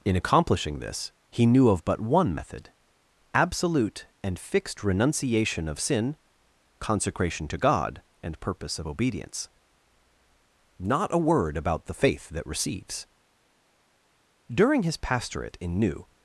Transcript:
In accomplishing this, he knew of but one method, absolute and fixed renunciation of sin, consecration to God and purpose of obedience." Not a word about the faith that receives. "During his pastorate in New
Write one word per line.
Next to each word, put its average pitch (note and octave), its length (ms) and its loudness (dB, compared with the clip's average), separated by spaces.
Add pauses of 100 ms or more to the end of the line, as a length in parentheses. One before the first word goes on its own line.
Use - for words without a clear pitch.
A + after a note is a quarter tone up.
In F#2+ 120 2
accomplishing F2+ 640 2
this, - 320 -8 (180)
he A#2+ 160 4
knew B2 240 8
of F#2 160 2
but - 160 0
one A#2+ 340 2
method, - 380 -10 (640)
absolute D#3+ 720 0 (160)
and F#2 160 -4
fixed - 460 -4
renunciation A2 800 2
of D2+ 140 -6
sin, B2+ 360 -2 (640)
consecration F2+ 720 -2
to E2 100 -6
God D#2 440 0 (200)
and E2 180 -10
purpose - 380 -6
of D#2 100 -8
obedience." E2 640 -6 (1300)
Not C3 360 0
a E3+ 40 2
word C#3+ 380 2
about D#2+ 300 -2
the F2 80 -10
faith - 340 0
that D#2 180 -8
receives. - 600 -8 (1500)
"During A#3 300 4
his E3 140 -2
pastorate - 640 -6
in F2 180 -2
New F#2+ 280 0 (160)